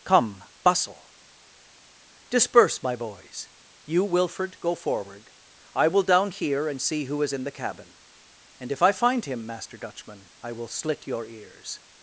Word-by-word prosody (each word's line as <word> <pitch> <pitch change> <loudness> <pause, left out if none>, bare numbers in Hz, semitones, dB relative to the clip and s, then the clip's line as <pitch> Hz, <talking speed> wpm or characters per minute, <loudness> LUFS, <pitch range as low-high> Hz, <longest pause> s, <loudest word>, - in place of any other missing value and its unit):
Come, 110 - +3 0.2
bustle! 180 -1 +2 1.2
disperse, 245 -1 +6
my 125 -1 -2
boys! 110 -6 -10 0.4
You, 170 +5 +2
Wilfred, 180 0 -1
go 170 0 0
forward; 100 -7 -6 0.4
I - - +5
will 195 +4 +4
down 190 +2 +4
here 150 -6 -2
and 140 -3 -4
see 150 +2 0
who 145 +2 -4
is 145 -2 0
in 135 -1 -4
the 140 - -5
cabin; - - -9 0.6
and 125 - -9
if 140 - -4
I 185 +3 +7
find 240 +3 +1
him, 125 -4 -6
Master 115 0 -10
Dutchman, 100 -3 -14
I 120 0 -8
will 115 -1 -9
slit 155 +3 -4
your 115 -4 -5
ears." 110 -2 -12
145 Hz, 160 wpm, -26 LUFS, 115-180 Hz, 1.2 s, I